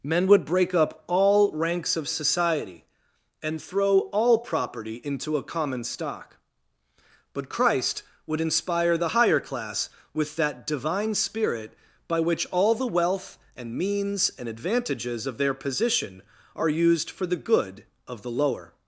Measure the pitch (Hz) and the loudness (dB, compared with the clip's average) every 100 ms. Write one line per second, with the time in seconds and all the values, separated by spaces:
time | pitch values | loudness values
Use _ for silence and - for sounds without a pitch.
0 | 143 165 190 196 139 180 185 175 156 - | 0 0 6 6 6 0 2 4 2 0
1 | - 180 196 208 202 156 165 175 - 170 | -2 2 4 6 4 2 -2 -2 -2 -4
2 | 143 - 147 175 170 156 104 85 _ _ | -4 -4 -2 0 0 0 -4 -12 _ _
3 | _ _ _ _ 156 160 - 190 196 196 | _ _ _ _ -6 -6 -4 0 4 4
4 | 190 202 240 233 - 156 127 120 110 113 | 4 0 4 4 2 -2 -2 -6 -8 -6
5 | 143 139 156 151 - 170 143 131 113 - | -4 -4 -2 -4 -2 -4 -2 -4 -6 -6
6 | 156 104 - _ _ _ _ _ _ _ | -8 -8 -14 _ _ _ _ _ _ _
7 | _ _ _ 139 135 - 247 143 120 - | _ _ _ -10 -6 2 2 2 -2 -6
8 | - _ - 156 165 - - 170 170 170 | -14 _ -6 -2 0 -2 -2 0 2 2
9 | 165 214 226 151 - 127 107 107 - _ | 2 4 4 4 0 -8 -6 -6 -8 _
10 | _ 156 151 - 151 131 123 147 139 185 | _ -4 -2 0 -2 -2 -6 -4 -2 -2
11 | 220 208 - 226 208 117 110 _ _ _ | -2 -2 -4 -2 -2 -2 -8 _ _ _
12 | _ 165 165 170 - 180 208 220 254 175 | _ 0 2 0 0 2 2 2 0 2
13 | 170 190 - - _ - 117 123 196 202 | 2 0 -6 -20 _ -12 -8 -4 -2 -2
14 | 202 202 - - 120 113 143 240 - 131 | -2 -2 -2 -4 -8 -6 -2 -2 -2 -4
15 | 120 120 127 117 139 135 139 127 226 - | -4 -4 -6 -2 -2 0 -4 0 0 0
16 | 101 92 _ _ _ - 160 156 170 165 | -4 -12 _ _ _ -2 0 4 4 4
17 | - - 180 170 165 214 98 95 - _ | 0 -6 -4 -2 2 2 2 -8 -20 _
18 | - 117 117 120 143 104 85 _ | -12 -8 -4 0 0 0 -8 _